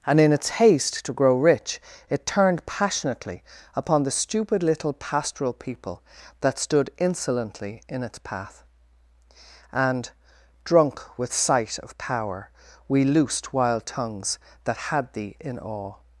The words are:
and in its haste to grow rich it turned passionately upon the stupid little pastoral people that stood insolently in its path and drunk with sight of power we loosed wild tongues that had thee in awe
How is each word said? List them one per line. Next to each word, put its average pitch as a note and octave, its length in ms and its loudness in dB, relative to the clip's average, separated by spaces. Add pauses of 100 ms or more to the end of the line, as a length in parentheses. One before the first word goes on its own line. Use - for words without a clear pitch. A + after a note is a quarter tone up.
and D3 140 4
in D3+ 140 8
its - 160 0
haste - 560 4
to C#3 80 -6
grow B2+ 240 4
rich C#3 420 2 (300)
it C#3+ 160 -4
turned F#3+ 400 2
passionately - 800 -4 (320)
upon D3 280 2
the C3+ 80 -2
stupid G#3 520 -2
little D#3+ 300 0
pastoral C#3+ 600 -4
people - 480 -12 (400)
that C3+ 160 0
stood C#3+ 400 0
insolently A#2+ 920 -4
in B2+ 160 -8
its A2+ 160 -12
path - 440 -12 (1080)
and B2+ 400 -2 (520)
drunk - 540 2
with B2 160 -4
sight - 460 0
of - 180 -18
power G#2 520 -6 (380)
we C#3 160 4
loosed C#3+ 500 0
wild A#2+ 320 0
tongues A2 520 -6 (280)
that A#2 120 -2
had C#3+ 360 -4
thee G#2 260 -8
in B2+ 180 -10
awe G2+ 380 -10 (240)